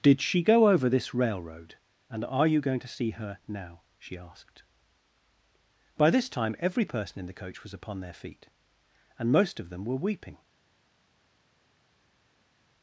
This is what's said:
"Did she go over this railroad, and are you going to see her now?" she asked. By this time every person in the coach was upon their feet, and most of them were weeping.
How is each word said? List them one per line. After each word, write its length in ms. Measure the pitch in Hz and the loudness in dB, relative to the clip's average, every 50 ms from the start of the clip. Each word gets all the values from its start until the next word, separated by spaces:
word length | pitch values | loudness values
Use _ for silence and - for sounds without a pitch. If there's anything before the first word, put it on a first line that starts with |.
"Did 180 | - 147 139 135 | 8 6 6 6
she 220 | - - - 180 | 2 0 0 2
go 260 | 170 208 220 233 226 | 4 6 6 8 8
over 220 | 208 196 151 127 123 | 6 6 4 4 2
this 240 | 120 127 - - - | 2 2 0 -2 -2
railroad, 640 | 123 123 117 104 92 85 82 80 82 82 80 - _ _ _ _ _ _ _ | 0 0 0 0 -4 -6 -10 -12 -14 -16 -20 -20 _ _ _ _ _ _ _
and 160 | 123 110 107 | -8 -8 -6
are 220 | - 135 131 156 | -4 0 2 2
you 120 | 160 156 151 | 4 4 2
going 200 | 135 139 131 123 | 2 0 -2 -2
to 80 | - | -4
see 240 | 127 - - 120 113 | -8 -6 -4 -4 -4
her 260 | 98 107 110 104 98 - _ | -4 -6 -8 -8 -10 -12 _
now?" 360 | - 104 101 92 87 85 85 _ _ _ _ | -10 -8 -8 -8 -12 -14 -20 _ _ _ _
she 180 | - - 92 | -14 -14 -12
asked. 460 | 87 90 85 80 - - _ _ - _ _ _ _ _ _ _ _ _ _ _ _ _ _ _ _ _ _ _ _ _ _ _ _ _ _ _ | -12 -12 -16 -18 -20 -20 _ _ -20 _ _ _ _ _ _ _ _ _ _ _ _ _ _ _ _ _ _ _ _ _ _ _ _ _ _ _
By 140 | - 147 160 | 4 4 4
this 180 | 185 254 240 | 4 4 0
time 280 | - - 131 113 110 110 | 0 -2 -2 -2 -2 -2
every 280 | - 165 185 175 247 208 | -2 -4 -2 0 0 -2
person 340 | - - 117 101 - - 101 | -2 -2 -6 -6 -6 -8 -10
in 80 | 90 | -10
the 100 | 90 92 | -10 -10
coach 240 | - - 95 92 - | -12 -12 -12 -12 -14
was 120 | - 98 95 | -16 -16 -16
upon 260 | 92 - - 101 95 | -14 -12 -10 -10 -8
their 140 | 92 90 87 | -10 -12 -12
feet, 340 | - - 90 - _ - _ _ _ _ _ _ _ _ _ _ _ _ _ _ - | -12 -14 -14 -14 _ -20 _ _ _ _ _ _ _ _ _ _ _ _ _ _ -4
and 120 | 117 117 | 0 4
most 280 | 131 170 202 - - - | 4 4 4 2 -4 -12
of 100 | 95 87 | -12 -10
them 160 | - 90 101 | -10 -8 -6
were 120 | 117 131 | -4 -4
weeping. 420 | 131 160 208 208 - - - 73 _ _ _ _ _ _ _ _ _ _ _ _ _ _ _ _ _ _ _ _ _ _ _ _ _ _ _ _ _ _ _ _ _ _ _ _ _ _ _ _ _ _ _ _ _ _ _ _ _ | -2 -2 -4 -4 -6 -10 -18 -18 _ _ _ _ _ _ _ _ _ _ _ _ _ _ _ _ _ _ _ _ _ _ _ _ _ _ _ _ _ _ _ _ _ _ _ _ _ _ _ _ _ _ _ _ _ _ _ _ _